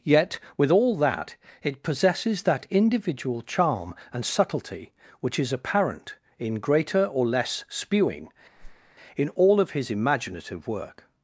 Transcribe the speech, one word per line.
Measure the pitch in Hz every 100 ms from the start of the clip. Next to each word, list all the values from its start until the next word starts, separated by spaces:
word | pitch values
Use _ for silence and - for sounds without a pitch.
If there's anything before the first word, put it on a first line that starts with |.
Yet | - 147 180 - - -
with | 139
all | 185 247 180
that, | 143 82 - - - -
it | 151 135
possesses | - 139 185 175 226 202
that | - 135 -
individual | 190 220 233 185 139 135 117
charm | - - 170 107 87 - -
and | 123
subtlety | - - 190 143 - 87 87 _ - _
which | 123 -
is | 131
apparent, | 131 - 202 165 78 - - _ _
in | 113
greater | 110 123 151 156 190
or | 196 135 120
less | 127 120 - -
spewing, | - - 208 160 73 78 _ - _ - - _ _ - -
in | 147
all | - 190 208
of | 185
his | 147 123
imaginative | 104 123 135 - 87 - 90 92
work. | 104 73 - _ _